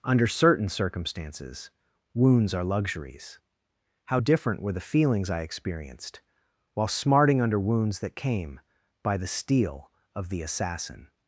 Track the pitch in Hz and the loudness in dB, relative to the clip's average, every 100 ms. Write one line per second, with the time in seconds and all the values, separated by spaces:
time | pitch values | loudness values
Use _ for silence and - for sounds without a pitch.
0 | - 127 117 - 165 104 101 - 95 90 | 2 2 2 4 4 4 0 -2 -4 -2
1 | 80 92 76 - 65 - - _ _ _ | -8 -8 -12 -12 -14 -14 -18 _ _ _
2 | _ 117 131 123 101 92 90 101 98 82 | _ 2 6 6 4 0 0 0 -2 -6
3 | 69 67 - - _ _ _ _ _ _ | -10 -14 -20 -20 _ _ _ _ _ _
4 | - 127 120 156 123 98 101 90 - 156 | -2 0 4 2 2 -2 -4 -6 0 2
5 | 151 107 92 85 82 - - 82 71 62 | 4 2 0 -4 -6 -8 -6 -8 -10 -14
6 | - - _ _ _ _ _ - 110 - | -16 -18 _ _ _ _ _ -4 -2 0
7 | 139 139 147 135 117 107 98 117 107 101 | 4 6 6 4 2 2 2 2 0 -2
8 | 95 - 135 110 78 67 _ _ _ _ | -8 -6 -4 -4 -4 -12 _ _ _ _
9 | 104 98 90 - - 135 95 69 - _ | -2 -2 -4 -8 0 2 2 -4 -18 _
10 | _ - 90 92 78 - 92 85 - 60 | _ -10 -6 -6 -6 -4 -4 -4 -10 -14
11 | - _ | -20 _